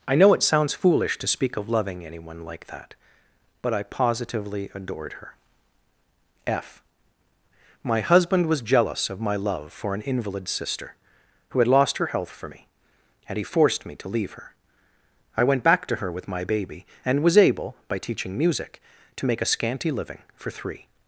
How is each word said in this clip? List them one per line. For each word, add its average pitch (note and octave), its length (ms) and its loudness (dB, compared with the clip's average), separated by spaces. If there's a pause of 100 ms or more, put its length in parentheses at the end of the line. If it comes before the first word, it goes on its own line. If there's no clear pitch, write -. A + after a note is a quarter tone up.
I C3+ 80 2
know F#3+ 180 8
it D3+ 100 2
sounds D3+ 300 2
foolish C3 460 2
to - 80 -6
speak - 300 -2
of G#2 120 -6
loving G2 360 -2
anyone E2 380 -12
like E2 240 -12
that, C#2+ 280 -14 (640)
but A#2+ 120 0
I G2+ 100 -2
positively A2 920 -2
adored F2+ 400 -8
her.' - 220 -18 (1120)
F.' - 340 -4 (1000)
My A2+ 180 2
husband F3 460 4
was D#3 140 0
jealous A2 500 2
of G2 100 -8
my G#2 140 0
love F#2 360 -4
for G2+ 220 -4
an G#2 80 -4
invalid G#2 460 -4
sister, - 480 -8 (540)
who C3 100 0
had A#2 80 6
lost C3+ 320 4
her E3+ 80 -2
health F#2 220 -4
for - 200 -12
me, - 220 -18 (600)
and G2+ 80 -6
he G#2 80 -4
forced - 420 2
me C#2+ 100 -12
to - 120 -12
leave G2+ 240 -4
her. - 220 -18 (840)
I A#2+ 80 2
went C3 200 2
back E3+ 220 4
to A2+ 100 0
her F#2 160 -4
with F2+ 160 -6
my F2+ 160 -4
baby, F#2+ 440 -4 (200)
and C#3 180 2
was E3+ 140 6
able, A#2+ 380 4 (120)
by G2 100 -2
teaching G2 400 -6
music, D#3 440 -2 (340)
to - 100 -6
make A#2+ 160 0
a A2+ 40 0
scanty C3 460 -2
living G2+ 300 -6 (120)
for - 160 -8
three. - 380 -10 (200)